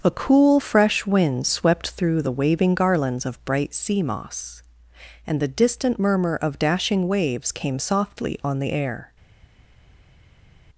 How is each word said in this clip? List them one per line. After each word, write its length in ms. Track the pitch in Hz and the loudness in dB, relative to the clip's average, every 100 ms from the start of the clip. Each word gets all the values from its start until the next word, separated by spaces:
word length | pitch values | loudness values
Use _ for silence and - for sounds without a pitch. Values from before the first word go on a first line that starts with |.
A 60 | 180 | 0
cool, 500 | - - 269 285 285 | -2 2 6 6 4
fresh 480 | - 214 208 - | 2 2 4 0
wind 400 | 202 196 160 127 | 0 2 2 0
swept 460 | - - 165 170 - | -4 0 2 2 -4
through 320 | - 170 160 | -2 0 0
the 80 | 143 | -2
waving 440 | 127 143 165 185 | 0 0 2 2
garlands 500 | 180 185 175 135 123 | 2 2 2 0 -4
of 200 | 131 120 | -6 -8
bright 300 | - 139 143 | -4 -2 -2
sea 260 | - - 202 | -8 -4 -2
moss, 640 | 151 104 - - - - - - - - - - - | -2 -4 -8 -14 -14 -20 -20 -20 -20 -20 -20 -18 -4
and 140 | 151 | -2
the 80 | 139 | -2
distant 500 | 135 240 - 254 233 | 2 0 2 -2 0
murmur 380 | 196 190 175 160 | 0 2 0 -2
of 200 | 156 139 | -4 0
dashing 520 | 151 180 - 196 180 | 0 0 0 0 0
waves 420 | 202 156 123 - | 0 0 -2 -6
came 300 | - 147 131 | -6 -4 -4
softly 600 | - 196 202 - 240 - | -2 -2 -2 -6 -8 -4
on 160 | 143 135 | -4 -4
the 120 | 139 | -2
air. 380 | 147 135 104 - _ - - - _ - - - - - - - - - - - | -2 -4 -6 -12 _ -20 -20 -20 _ -20 -20 -20 -20 -20 -20 -20 -20 -20 -20 -20